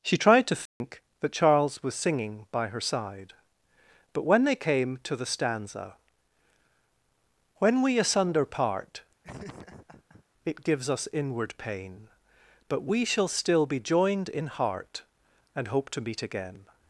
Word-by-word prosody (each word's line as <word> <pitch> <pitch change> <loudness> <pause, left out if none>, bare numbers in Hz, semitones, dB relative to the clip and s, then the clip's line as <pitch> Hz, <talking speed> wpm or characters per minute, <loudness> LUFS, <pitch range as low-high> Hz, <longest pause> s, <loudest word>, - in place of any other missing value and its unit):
She 180 - +3
tried 230 +7 +8
to - - +1
think - - -11 0.2
that - - -2
Charles 145 -3 +4
was 130 - -3
singing 110 - -3
by 115 -1 -1
her 115 +2 -8
side, 100 -8 -5 0.8
but - - -3
when 230 +5 +6
they 280 -2 +3
came 130 - 0
to 145 - -4
the 125 0 -7
stanza: 110 -5 -4 1.6
When 230 +6 +4
we 260 -3 +3
asunder 180 -9 +3
part, - - -4 1.4
it 160 - -5
gives 150 -4 0
us 135 - -1
inward 130 -7 -4
pain, 100 -1 -10 0.6
But - - -3
we 230 +5 +1
shall 200 -4 +2
still 165 -3 +3
be 140 -1 -3
joined 185 - +1
in 150 +1 -5
heart, - - -5 0.5
and - - -4
hope 135 0 -2
to - - -5
meet 115 -1 -7
again. 95 +1 -8
140 Hz, 140 wpm, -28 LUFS, 115-180 Hz, 1.6 s, tried